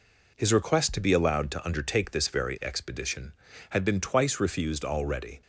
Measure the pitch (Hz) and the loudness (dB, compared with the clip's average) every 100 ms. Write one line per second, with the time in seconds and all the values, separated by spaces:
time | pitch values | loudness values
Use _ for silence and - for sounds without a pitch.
0 | _ _ _ - 107 110 - 160 - - | _ _ _ -4 4 4 4 2 2 0
1 | 101 90 85 76 71 - 85 78 73 113 | 4 6 4 2 -2 -4 -4 -4 0 -2
2 | - 73 - 69 64 65 65 - - 60 | 0 -2 -2 -2 -2 -4 -6 -8 -8 -8
3 | - - 65 - - - - 101 95 98 | -6 -8 -10 -18 -20 -20 -4 0 2 0
4 | - 131 139 - 95 - 78 76 67 76 | 2 2 2 2 0 0 -2 -2 -2 -2
5 | 71 67 - - | -2 -4 -6 -14